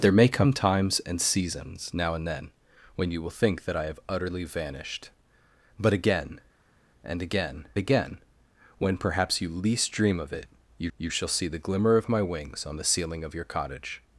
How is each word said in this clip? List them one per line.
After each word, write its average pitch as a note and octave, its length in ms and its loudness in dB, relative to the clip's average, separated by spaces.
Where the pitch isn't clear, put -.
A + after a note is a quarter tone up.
There G2+ 100 8
may A2+ 180 8
come G#2 220 6
times F#2+ 500 2
and F2+ 200 -4
seasons, E2+ 720 -2
now E2+ 220 0
and E2 120 -4
then, D2 220 -6
when F2+ 160 -2
you E2+ 100 -4
will E2 160 -8
think G2 280 0
that F2 100 -4
I D#2 100 -2
have D#2+ 140 -8
utterly F2+ 360 -4
vanished. D2+ 680 -8
But G2+ 160 4
again, E2+ 480 0
and F2 200 -6
again, E2+ 560 -4
again, G#2 460 0
when F#2+ 180 2
perhaps F#2 420 0
you F2+ 100 -2
least G2 420 0
dream G2+ 280 2
of D2 120 -8
it, D#2+ 160 -8
you E2+ 200 -4
you E2 120 -4
shall - 180 -4
see - 200 -2
the E2 120 -4
glimmer G#2+ 380 4
of A2 120 2
my A2+ 120 2
wings F2 460 -6
on D2+ 100 -6
the D#2 60 -8
ceiling E2 400 -2
of D#2+ 100 -8
your E2 100 -6
cottage. C#2+ 600 -8